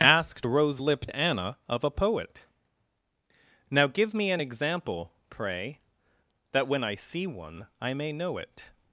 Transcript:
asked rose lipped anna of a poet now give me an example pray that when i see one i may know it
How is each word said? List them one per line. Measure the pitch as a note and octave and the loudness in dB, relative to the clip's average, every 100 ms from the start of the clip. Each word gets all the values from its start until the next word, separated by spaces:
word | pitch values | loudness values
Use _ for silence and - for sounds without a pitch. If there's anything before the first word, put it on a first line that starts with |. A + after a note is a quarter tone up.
asked | C3 D#3+ D#3+ - A#2+ | 8 6 2 -4 2
rose | C3+ D3+ C3 | 4 2 2
lipped | C#3 C#3+ - | 0 0 -2
anna | C3 E3 A2+ F#2 B2 - | -2 0 0 -2 -6 -4
of | A#2+ | 0
a | D3 | 0
poet | - G3+ G#3 E2+ - _ _ _ _ _ _ _ _ _ _ _ _ _ | 2 0 0 -4 -14 _ _ _ _ _ _ _ _ _ _ _ _ _
now | C#3 C#3+ | 4 4
give | D#3+ A3 | 4 0
me | G#3+ G3 | 2 0
an | F3+ | 0
example | C#3 A#2+ D3 F3 B2+ E2+ E2+ _ _ | -2 -2 -2 -2 -4 -6 -8 _ _
pray | - G#2 F2+ A2 D3+ _ _ _ _ _ _ _ | -8 -4 -4 -6 -12 _ _ _ _ _ _ _
that | C3+ C3 | 0 2
when | C#3 | 0
i | A2+ G2+ | -2 -4
see | - E3+ F#3 | -8 -6 -6
one | G#2+ D#2 E2+ G2 _ | -8 -12 -14 -16 _
i | B2 | -6
may | C#3 D3+ | -4 -6
know | D3+ F3 G#2+ | -6 -6 -6
it | - - - _ _ | -10 -16 -20 _ _